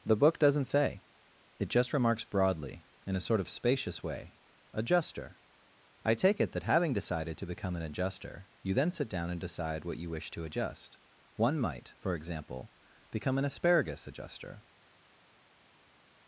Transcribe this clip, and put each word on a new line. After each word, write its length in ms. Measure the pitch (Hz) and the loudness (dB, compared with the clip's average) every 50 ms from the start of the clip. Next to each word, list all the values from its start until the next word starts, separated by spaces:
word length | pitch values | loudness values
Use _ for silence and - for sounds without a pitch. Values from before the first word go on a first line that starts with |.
| _ | _
"The 140 | - 110 | 2 4
book 220 | 107 139 156 - - | 6 6 4 6 6
doesn't 260 | 151 143 139 147 135 | 4 4 4 4 0
say. 380 | - - 143 143 92 87 101 _ _ _ _ _ _ _ _ _ _ _ - | 2 2 2 2 2 -2 -6 _ _ _ _ _ _ _ _ _ _ _ -4
It 100 | 104 90 | -4 2
just 240 | - 120 127 - - | 4 2 2 4 2
remarks 320 | 139 123 117 117 113 - | 2 4 4 2 2 -2
broadly 640 | _ - 98 95 95 92 78 73 65 - 92 - _ _ _ - | _ 2 4 4 4 4 0 -4 -8 -10 -12 -16 _ _ _ -4
in 100 | 101 95 | -2 -2
a 120 | 92 - | 0 2
sort 120 | - 117 101 | 2 2 2
of 80 | 90 | 2
spacious 540 | - - - - 120 139 135 - 92 85 - | -2 -4 0 2 0 0 2 -2 -6 -6 -4
way 340 | - 82 71 55 107 - - _ _ _ _ _ _ _ - | -4 -4 -6 -6 -8 -14 -18 _ _ _ _ _ _ _ -6
'Adjuster.' 640 | 110 117 120 175 175 156 - - - 65 - - _ _ _ _ _ _ _ _ _ _ _ _ _ - | -4 0 2 2 2 2 -2 -8 -8 -10 -10 -14 _ _ _ _ _ _ _ _ _ _ _ _ _ 2
I 120 | 110 117 | 2 2
take 240 | 113 - 190 214 - | 6 4 4 4 4
it 140 | 113 - - | 0 0 0
that, 100 | 92 85 | -4 0
having 280 | 107 123 165 180 160 | 2 2 4 4 2
decided 460 | 127 101 - - 90 80 80 80 80 | 2 0 0 0 -2 -2 -2 -4 -4
to 80 | - - | -6 -6
become 300 | 85 87 - - 92 90 | -6 -6 -4 -2 -2 -2
an 80 | 85 80 | -2 -4
adjuster, 640 | 78 76 90 90 95 - - - - - - 98 _ _ _ - | -4 -2 -2 -2 -2 -2 -6 -12 -12 -14 -14 -16 _ _ _ -2
you 100 | 95 95 | 0 2
then 160 | 117 151 175 | 2 2 2
sit 200 | 175 - 139 110 | 0 -2 -4 -2
down 200 | - 87 85 85 | -2 -2 -2 -2
and 100 | 87 87 | -2 -4
decide 460 | 90 87 - - 82 80 80 80 76 | -4 -6 -4 -4 -2 -2 -4 -4 -4
what 140 | 87 80 64 | -6 -6 -4
you 100 | 87 82 | -4 -4
wish 220 | 80 78 - - | -4 -6 -6 -8
to 120 | - 87 82 | -8 -8 -8
adjust. 540 | 80 - 120 113 71 - - - - - - _ _ _ _ _ _ _ | -6 -4 -4 -4 -4 -6 -10 -18 -18 -20 -20 _ _ _ _ _ _ _
One 240 | - 107 131 160 156 | 2 2 2 2 2
might, 340 | 120 87 67 58 - - - _ | 0 -2 -2 -6 -12 -16 -20 _
for 160 | - 98 90 | -2 -2 -2
example, 560 | 80 78 87 85 78 73 - 65 64 60 - _ _ - - - - - _ | -2 -2 -4 -6 -6 -6 -6 -8 -10 -10 -12 _ _ -20 -20 -20 -20 -16 _
become 260 | - 110 - 135 131 | -6 -2 0 0 0
an 80 | 135 139 | 0 0
Asparagus 640 | 143 - - - 170 175 165 113 80 71 - - | -2 -2 0 2 4 4 4 2 0 -6 -8 -10
Adjuster." 560 | - - - - - - - - 50 50 104 - _ _ _ _ _ _ _ _ _ _ _ _ _ _ _ _ _ _ _ _ _ _ _ _ _ _ _ _ _ _ _ _ | -12 -12 -12 -12 -12 -12 -12 -12 -12 -14 -14 -18 _ _ _ _ _ _ _ _ _ _ _ _ _ _ _ _ _ _ _ _ _ _ _ _ _ _ _ _ _ _ _ _